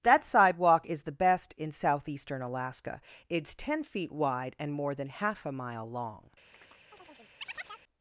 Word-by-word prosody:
That 275 +6 +8
sidewalk 175 -4 +7
is 165 -3 -5
the 155 - -8
best 185 +5 +3
in 155 0 -6
Southeastern 145 -2 -1
Alaska, 130 +1 -6 0.3
It 165 -2 -2
is - - -5
ten 305 +1 -2
feet 190 - -6
wide 130 -4 -2
and 145 0 -5
more 145 -1 -3
than 140 0 -7
half 210 +6 -3
a 145 - -6
mile 120 -4 -8
long. 115 -2 -9
145 Hz, 150 wpm, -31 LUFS, 130-170 Hz, 0.3 s, That